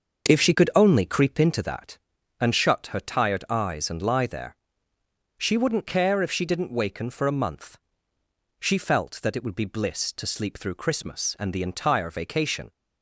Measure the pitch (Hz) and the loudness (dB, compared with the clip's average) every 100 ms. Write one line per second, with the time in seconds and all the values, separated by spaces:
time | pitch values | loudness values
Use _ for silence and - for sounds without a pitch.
0 | _ _ - 151 - 165 175 - 208 131 | _ _ 4 4 4 4 6 8 8 6
1 | 87 - 139 - 165 - 80 65 - - | 4 2 2 4 2 2 -6 -8 -12 -20
2 | _ _ _ _ 117 113 - - - 101 | _ _ _ _ 0 2 2 0 -2 -6
3 | - - 110 98 - 113 101 78 - 82 | -4 0 0 0 -2 -2 -2 -4 -6 -2
4 | 101 127 123 67 62 _ _ _ _ _ | 0 0 0 -4 -10 _ _ _ _ _
5 | _ _ _ _ - 226 254 214 - 185 | _ _ _ _ -2 0 2 0 0 0
6 | 185 202 175 - 170 170 180 120 104 - | 2 2 0 -2 -2 -2 -2 -2 -2 -2
7 | 117 - 139 143 107 69 - - _ _ | -8 -2 -2 0 -2 -4 -16 -20 _ _
8 | _ _ _ _ _ _ - 190 - 135 | _ _ _ _ _ _ -2 -2 2 0
9 | 73 - 110 110 110 92 104 110 101 - | 0 -4 -4 -2 -6 -4 -4 -2 -4 -2
10 | - - - - 104 - 98 87 - 151 | -6 -4 -6 -4 -6 -4 -8 -4 -4 -4
11 | 82 - - - 101 90 90 - 151 127 | -6 -6 -6 -4 -4 -2 -4 -2 0 0
12 | 85 85 85 160 151 - - _ _ _ | -2 -8 -4 -4 -2 -6 -10 _ _ _